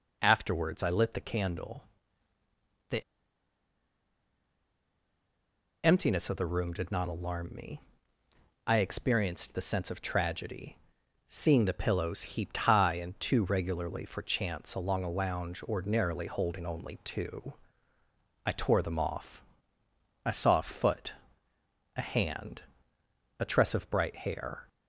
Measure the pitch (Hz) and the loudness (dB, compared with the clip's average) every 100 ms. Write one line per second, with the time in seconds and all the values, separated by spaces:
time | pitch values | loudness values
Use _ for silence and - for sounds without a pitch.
0 | _ _ 104 110 - 85 80 85 90 92 | _ _ 4 4 2 -2 -2 -2 0 2
1 | 113 - - 110 95 85 - - - _ | 2 0 -6 -2 -2 -4 -8 -12 -16 _
2 | _ _ _ _ _ _ _ _ _ - | _ _ _ _ _ _ _ _ _ -6
3 | _ _ _ _ _ _ _ _ _ _ | _ _ _ _ _ _ _ _ _ _
4 | _ _ _ _ _ _ _ _ _ _ | _ _ _ _ _ _ _ _ _ _
5 | _ _ _ _ _ _ _ _ 165 180 | _ _ _ _ _ _ _ _ 4 6
6 | 135 90 - 92 87 87 87 85 90 92 | 4 0 -2 -2 -2 0 -2 -4 -4 -4
7 | 85 85 87 87 85 - - 147 - _ | -4 -4 -4 -4 -6 -10 -12 -14 -16 _
8 | _ _ _ _ _ _ - 113 92 - | _ _ _ _ _ _ 0 2 4 2
9 | - 113 98 85 - - - 95 - 90 | 4 2 2 -2 -4 -2 0 0 -2 -6
10 | - 98 87 85 - - - - _ _ | -2 0 0 -4 -8 -10 -14 -16 _ _
11 | _ _ _ - - 135 98 - - 92 | _ _ _ 2 6 6 6 2 0 2
12 | 82 95 - - 101 - - 107 92 85 | 0 -2 -4 -4 -6 0 6 6 6 0
13 | 87 - - 123 92 95 87 87 87 101 | -6 -4 2 2 4 0 0 -4 -4 -6
14 | 98 - - - 92 80 - 95 90 95 | -8 -10 -4 -4 -2 -4 -4 -2 0 0
15 | 90 90 92 90 87 87 - 101 98 110 | 0 -2 -2 -2 -6 -8 -4 -4 0 2
16 | 90 82 87 - 87 85 85 82 78 - | 2 0 -4 -2 -2 -2 -6 -6 -8 -8
17 | - - 90 - - - - _ _ _ | -6 -4 -4 -6 -10 -14 -20 _ _ _
18 | _ _ _ _ - - - 107 85 80 | _ _ _ _ -4 -2 2 2 2 -2
19 | 78 80 - - - _ _ _ _ _ | -2 -4 -12 -20 -20 _ _ _ _ _
20 | _ _ 117 - 120 82 - - 107 - | _ _ -2 2 4 4 2 0 0 0
21 | - - - _ _ _ _ _ _ - | -8 -14 -20 _ _ _ _ _ _ -10
22 | - 117 87 - - - - _ _ _ | -4 -2 -2 -6 -10 -14 -18 _ _ _
23 | _ _ _ _ 113 - 117 110 - 98 | _ _ _ _ 0 2 4 2 0 -2
24 | 82 - - - 65 - - _ | -2 -4 -6 -6 -8 -10 -16 _